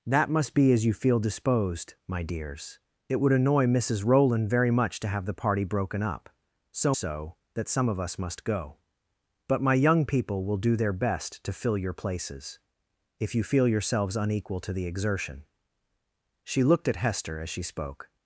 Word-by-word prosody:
"That 140 +6 +3
must 155 -5 0
be 140 -2 +7
as 115 -3 +4
you 115 -1 +3
feel 120 +4 +2
disposed, 105 - -1
my 90 -2 -4
dears. 80 -3 -9 0.3
It 130 - 0
would 140 0 +4
annoy 135 0 +4
Missus 120 -4 +1
Rowland 120 -3 +5
very 120 +1 +3
much 120 -6 +1
to 110 - -3
have 100 -2 -3
the 105 - -3
party 100 0 0
broken 100 +1 -3
up; 110 - -5 0.4
so - - +1
so, 75 +2 -4 0.2
that 110 - -5
some 130 -2 +2
of 105 -5 -2
us 90 -1 -5
must 90 -3 -7
go: - - -4 0.7
but 135 -1 +1
my 135 -1 +4
young 155 +4 +5
people 110 -8 -1
will 105 +2 -2
do 115 +4 +2
their 110 -3 0
best 90 - -3
to 100 - -4
fill 110 +1 -1
your 95 -1 -4
places, 90 -10 -7 0.6
if 110 - -4
you 115 -3 0
feel 135 0 +4
yourselves 105 -2 0
unequal 105 -3 -3
to 95 +1 -7
the 95 -1 -4
exertion." 90 -6 -4 1.0
She 130 -2 +1
looked 170 +3 +4
at - - -1
Hester 100 -9 -2
as 80 +1 -8
she 90 - -5
spoke. 75 -5 -8
105 Hz, 185 wpm, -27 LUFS, 95-125 Hz, 1.0 s, be